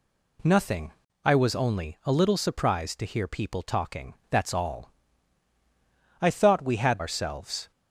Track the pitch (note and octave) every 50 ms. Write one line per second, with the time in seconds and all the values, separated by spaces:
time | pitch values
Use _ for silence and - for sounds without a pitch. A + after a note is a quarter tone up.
0 | _ _ _ _ _ _ _ - - D#3 F#3 G3+ - - G2+ E2 D#2 D2+ _ _
1 | _ _ _ _ _ C#3+ C#3+ C3+ B2+ A#2 - - C3 A#2+ G#2+ F#2+ E2 F2+ F2 _
2 | _ C#3 C3+ D3 F#3 G3+ G3+ F3 - F3 - - - A#2+ F#2+ E2+ E2 D#2 - -
3 | A2 - - A#2+ G2 - - - G#2+ - - F#2 - - - G2+ E2+ - - D#2+
4 | C2+ C2 - _ _ _ - A2+ - - - F2+ F2 E2 C2 A#1 - _ _ _
5 | _ _ _ _ _ _ _ _ _ _ _ _ _ _ _ _ _ _ _ _
6 | _ _ _ _ F3 F3 - - - G#3 G3 - C#3 B2+ B2 G2+ B2 C3 A#2+ G2
7 | E2+ E2 - - F#2+ D#2 D2 C2+ - - - - - _ _ _ _ _